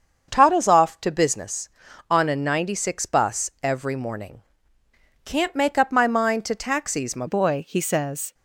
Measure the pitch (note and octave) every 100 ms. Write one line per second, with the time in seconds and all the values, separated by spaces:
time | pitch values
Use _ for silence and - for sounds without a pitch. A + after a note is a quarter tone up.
0 | _ _ _ - C#4+ F4 G3+ E3+ E3 -
1 | F3 D#3+ D3+ - F2 - - _ - -
2 | _ E3 D#3 C#3 C#3+ D3+ F3+ G3+ - -
3 | - D3 G#2 - - _ C#3 C3 C3+ C3+
4 | A#2+ A2 G2 A2 _ _ _ _ _ _
5 | _ _ - D4 F4+ C#4+ C#4+ C#4 C4+ B3
6 | A#3+ A3+ A3+ A3+ G#3+ G#3+ - C#4+ - D3+
7 | B2 B2+ B2 G3+ F#3 C#3+ - F3+ - D#3+
8 | C#3+ C#3+ - _